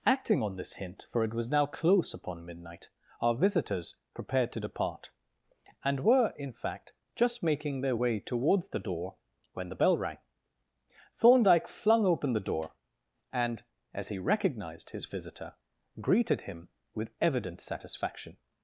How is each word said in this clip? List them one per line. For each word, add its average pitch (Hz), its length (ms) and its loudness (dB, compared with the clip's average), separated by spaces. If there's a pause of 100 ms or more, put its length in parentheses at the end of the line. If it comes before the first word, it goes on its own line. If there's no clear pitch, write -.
Acting 202 360 2
on 101 140 -2
this 90 180 -4
hint 92 380 -8
for 113 120 2
it 110 100 -2
was 117 180 -2
now 147 160 2
close 170 440 2
upon 87 340 -8
midnight 85 440 -12 (320)
our 120 140 2
visitors 127 640 0 (180)
prepared 123 360 0
to - 80 -6
depart; 98 520 -4 (720)
and 139 160 0
were, 240 400 4
in 139 140 -6
fact, - 400 -8 (220)
just - 280 0
making 147 380 0
their 131 140 0
way 117 240 2
towards 139 520 0
the 107 100 -4
door 90 360 -4 (360)
when 92 160 -6
the 90 80 -6
bell 170 220 4
rang. 85 180 -4 (1000)
Thorndyke 226 540 6
flung 220 380 2
open 151 260 2
the 110 80 2
door, 80 320 -2 (580)
and, 120 320 -2 (320)
as 101 140 -4
he 101 100 -2
recognized 95 720 -2
his 101 120 -6
visitor, 85 520 -8 (440)
greeted 147 420 2
him - 280 -10 (240)
with 110 260 -4
evident 110 400 0
satisfaction. - 800 -8 (260)